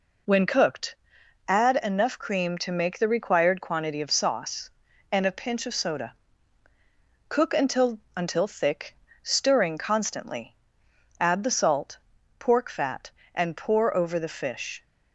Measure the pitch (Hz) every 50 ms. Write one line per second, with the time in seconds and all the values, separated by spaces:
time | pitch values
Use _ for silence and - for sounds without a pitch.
0 | _ _ _ _ _ - 196 196 190 - - 269 233 135 - - - - - _
1 | _ _ _ - - _ _ _ _ - 185 208 233 254 254 - - 202 190 190
2 | 214 254 - - - - 202 185 180 175 175 175 - 185 180 175 170 180 180 -
3 | 226 214 233 226 - - 185 170 170 175 190 180 - - 170 160 156 156 147 147
4 | 151 139 - - 208 170 117 113 139 - - - - - _ _ _ _ _ _
5 | _ _ - 196 190 190 185 - - 247 240 233 - 247 220 - - 175 156 135
6 | 117 117 - _ _ _ _ _ _ _ _ _ _ _ _ _ _ _ _ _
7 | _ _ _ _ _ _ - 277 320 320 - - 277 262 - 254 254 247 226 214
8 | _ _ _ 180 175 165 - 170 190 - - - - 147 147 _ - - _ _
9 | _ _ - _ _ - - 226 - 269 277 247 190 165 160 156 - - 214 220
10 | 208 - - 131 - - - 120 113 - _ _ _ _ _ _ _ _ _ _
11 | _ _ _ _ 175 170 175 196 202 254 - - 202 165 147 139 - - - -
12 | _ _ _ _ _ _ _ _ - - 233 240 240 - - - 143 131 123 -
13 | - - _ _ _ _ _ - 175 170 156 - - - 214 220 226 220 - 185
14 | 175 165 170 170 160 160 - - 156 131 113 - - - - - _ _ _ _
15 | _ _